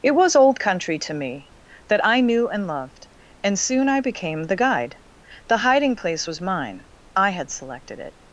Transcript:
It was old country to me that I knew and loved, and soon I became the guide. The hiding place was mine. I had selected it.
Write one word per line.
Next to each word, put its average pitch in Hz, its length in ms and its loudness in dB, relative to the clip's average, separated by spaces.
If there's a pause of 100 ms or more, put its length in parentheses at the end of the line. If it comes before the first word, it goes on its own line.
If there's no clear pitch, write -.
It 269 120 4
was 359 200 4
old 269 240 6
country 180 380 -2
to 151 160 -8
me 143 380 -8 (360)
that 208 160 2
I 233 180 4
knew 233 280 2
and 202 160 -4
loved, 143 400 -8 (380)
and 202 160 0
soon 262 280 0
I 269 140 2
became 160 440 -6
the 190 100 -2
guide. 185 400 -2 (520)
The 226 100 2
hiding 254 380 2
place 165 320 -4
was 160 140 -8
mine. 151 460 -6 (320)
I 196 140 4
had 180 200 -8
selected 123 480 -14
it. 71 160 -14 (180)